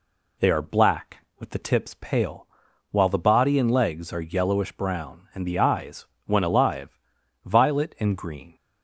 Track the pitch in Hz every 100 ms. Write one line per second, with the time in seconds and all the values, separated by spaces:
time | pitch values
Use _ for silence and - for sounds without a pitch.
0 | _ _ _ _ 98 78 78 107 107 80
1 | - - _ _ 107 - - 117 - -
2 | - 127 90 76 _ _ _ _ _ 104
3 | 95 90 101 113 135 143 120 127 101 78
4 | 85 87 82 92 92 101 95 - 98 87
5 | 78 - _ 95 90 87 131 104 71 -
6 | - _ - 101 87 107 131 71 69 _
7 | _ _ _ _ - 110 135 143 160 -
8 | 104 98 85 71 80 _ _ _